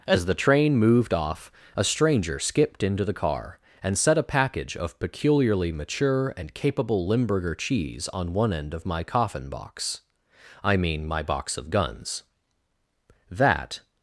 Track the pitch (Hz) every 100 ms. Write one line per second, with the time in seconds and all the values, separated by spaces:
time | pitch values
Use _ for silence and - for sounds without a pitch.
0 | - 95 87 90 - 143 151 135 110 120
1 | 113 87 78 82 - - - - 104 -
2 | 156 135 82 69 - - 147 - 98 98
3 | 101 90 80 67 - - _ _ 95 98
4 | - 160 - 143 135 - 71 - - -
5 | 82 - 147 147 123 98 85 78 73 -
6 | 135 131 135 - 78 - 143 139 117 104
7 | 87 117 117 98 87 80 - 127 71 58
8 | - 92 87 90 113 80 73 82 92 82
9 | 85 123 113 71 67 - 50 - - -
10 | _ _ _ _ - - 98 98 85 78
11 | 78 78 73 69 - - 76 104 71 -
12 | - - _ _ _ _ _ _ _ _
13 | _ _ _ 92 135 76 64 - _ _